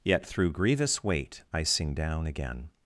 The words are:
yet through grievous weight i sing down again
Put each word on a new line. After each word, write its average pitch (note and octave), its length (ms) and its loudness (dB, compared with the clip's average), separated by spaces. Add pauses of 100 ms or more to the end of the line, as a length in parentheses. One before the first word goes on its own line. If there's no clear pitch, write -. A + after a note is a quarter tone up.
yet F#2+ 220 4
through F2+ 260 2
grievous C3+ 520 0
weight E2 400 -2 (100)
i D#2+ 100 0
sing D#2 300 0
down D#2+ 320 -2
again C#2 460 -6 (140)